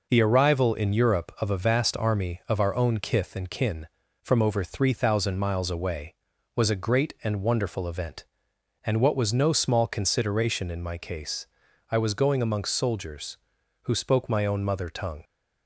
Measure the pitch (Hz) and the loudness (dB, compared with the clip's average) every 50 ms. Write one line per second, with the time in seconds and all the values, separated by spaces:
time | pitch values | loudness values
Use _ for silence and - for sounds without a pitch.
0 | _ _ 127 117 110 107 117 127 139 147 151 127 131 117 110 107 107 101 101 110 | _ _ 4 4 6 6 6 6 6 4 4 4 2 2 2 2 0 0 2 4
1 | 123 117 101 87 85 - - - 110 101 101 90 90 113 113 120 120 - - - | 4 4 2 2 -2 -6 -6 -4 -2 -2 -2 0 2 2 2 2 0 -2 -2 0
2 | 110 113 110 104 95 87 87 - _ - 110 101 101 98 - 123 123 123 113 107 | 0 0 0 0 0 -2 -4 -8 _ -4 0 0 0 0 2 2 0 0 0 -2
3 | - - - 107 90 - - 98 92 87 - - 135 110 85 80 78 - _ _ | -2 0 0 0 0 -2 -6 -8 -8 -8 -4 -2 -2 -2 -2 -6 -10 -14 _ _
4 | _ _ _ _ _ - 131 117 110 107 98 104 87 - - - 135 131 123 - | _ _ _ _ _ 2 2 4 4 2 0 -2 -4 -4 -2 0 0 0 2 2
5 | - 113 107 104 - 104 92 95 101 101 98 92 92 90 87 85 87 92 85 76 | 2 2 2 2 0 0 -2 -2 -2 0 0 -2 -2 -2 -4 -2 -2 -4 -4 -4
6 | 76 82 _ _ _ _ _ _ _ _ _ - 113 101 107 95 87 113 123 131 | -8 -14 _ _ _ _ _ _ _ _ _ 0 0 0 0 -2 0 2 2 2
7 | 147 156 - _ - 110 104 101 95 110 120 113 104 90 - 104 90 87 82 87 | 2 -2 -6 _ -4 -4 -4 0 0 0 0 0 0 -2 -4 -4 -4 -4 -4 -4
8 | 85 80 73 - - _ _ _ _ _ _ _ _ _ _ _ _ 113 107 110 | -6 -8 -8 -16 -20 _ _ _ _ _ _ _ _ _ _ _ _ -2 2 4
9 | 120 143 - 135 120 101 113 127 139 160 151 - - - 120 117 117 - - 113 | 4 2 2 2 0 0 2 2 2 2 2 0 0 2 2 2 2 2 -2 -4
10 | 98 - - - 110 104 101 110 113 117 - - 98 87 85 85 87 87 85 82 | -2 0 0 0 0 0 0 0 0 0 -2 -4 -4 -6 -6 -6 -6 -6 -8 -8
11 | - - 90 78 76 - - - - _ _ _ _ _ _ _ _ _ 113 113 | -8 -10 -10 -8 -8 -10 -10 -10 -12 _ _ _ _ _ _ _ _ _ -2 0
12 | 113 110 104 - 139 143 143 131 120 113 107 104 98 - - - - 123 117 98 | 0 0 0 2 2 2 2 2 0 0 0 -2 -2 -4 -2 -2 0 -2 -2 -2
13 | - 80 76 71 - - - _ _ _ _ _ _ _ _ _ _ - 120 - | -6 -10 -10 -10 -12 -14 -14 _ _ _ _ _ _ _ _ _ _ -2 -2 -2
14 | - - 135 127 - - 117 104 104 101 101 101 101 98 98 92 90 82 _ - | 2 2 2 2 2 0 0 0 2 0 0 0 0 -2 -2 -2 -4 -8 _ -8
15 | - 90 76 76 - _ _ _ _ _ _ _ _ | -8 -8 -8 -10 -16 _ _ _ _ _ _ _ _